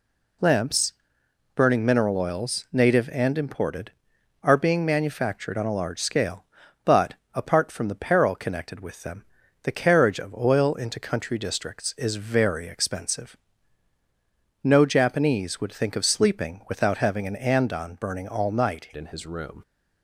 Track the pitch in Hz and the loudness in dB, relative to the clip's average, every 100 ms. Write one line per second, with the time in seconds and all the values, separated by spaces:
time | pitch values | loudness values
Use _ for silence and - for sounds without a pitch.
0 | _ _ _ _ 175 120 127 - - _ | _ _ _ _ 4 4 2 -2 -4 _
1 | _ _ _ _ _ - 131 120 113 123 | _ _ _ _ _ 2 4 4 2 2
2 | 104 98 90 87 123 - - 131 120 120 | 2 0 -2 -4 -6 -8 -4 4 6 4
3 | 123 131 123 151 143 - 90 85 110 _ | 0 -2 -2 -2 -6 -4 -4 -4 -14 _
4 | _ _ _ _ 123 139 170 170 165 151 | _ _ _ _ 2 4 4 0 0 0
5 | 151 - 117 - - 104 110 104 87 87 | -2 -4 -6 -4 -6 -4 -2 -2 -4 -6
6 | - 151 95 87 _ _ - _ - 120 | -4 -2 -2 -6 _ _ -20 _ 4 4
7 | 85 - _ 131 - 160 156 - 110 101 | 4 -6 _ -10 0 0 0 -6 -6 -6
8 | - 180 117 92 - 87 - 95 90 - | 0 2 2 0 -6 -8 -10 -14 -14 -14
9 | 85 95 _ _ _ _ - - 175 170 | -14 -14 _ _ _ _ -8 -2 2 4
10 | 113 95 95 104 123 135 143 - 117 - | 4 0 -12 -2 2 4 2 -2 -8 -10
11 | - 117 - 113 95 - 80 - - - | -6 -6 -4 -6 -4 -8 -10 -10 -12 -6
12 | 113 107 107 117 107 80 87 90 - 87 | -6 -6 0 2 2 0 -10 -6 -6 -4
13 | 95 - - - _ _ _ _ _ _ | -6 -8 -10 -20 _ _ _ _ _ _
14 | _ _ _ _ _ _ 135 143 147 135 | _ _ _ _ _ _ 4 6 6 4
15 | 127 147 151 117 90 - 101 - 107 101 | 2 2 0 0 -4 -6 -8 -4 -4 -2
16 | - - 214 196 80 92 - - 107 95 | -2 2 2 2 -6 -8 -10 0 0 2
17 | 113 101 98 104 123 131 127 82 85 90 | 0 0 -6 -4 0 2 2 -4 -8 -8
18 | 101 92 95 113 104 113 120 82 - 76 | -8 -6 -6 -4 -2 0 -2 -2 -12 -16
19 | 76 82 80 85 76 - _ _ _ _ | -14 -14 -10 -10 -10 -14 _ _ _ _